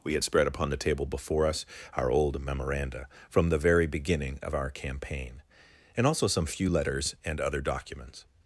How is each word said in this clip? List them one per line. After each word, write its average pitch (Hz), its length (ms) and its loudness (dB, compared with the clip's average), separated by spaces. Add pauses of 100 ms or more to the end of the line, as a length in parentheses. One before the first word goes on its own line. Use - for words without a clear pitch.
We 73 120 -2
had 71 100 0
spread 76 240 4
upon 71 220 0
the 71 80 -2
table 71 280 0
before 76 400 0
us 78 200 0 (300)
our 64 160 2
old 71 300 2
memoranda 67 680 -4 (220)
from 85 200 4
the 82 80 4
very 85 300 6
beginning 71 540 -2
of - 120 -6
our 69 160 -2
campaign, 65 720 -8 (560)
and 120 100 4
also 160 200 2
some 85 180 2
few 92 240 0
letters 71 480 0 (100)
and 78 160 -4
other 69 200 -2
documents. 67 680 -8 (180)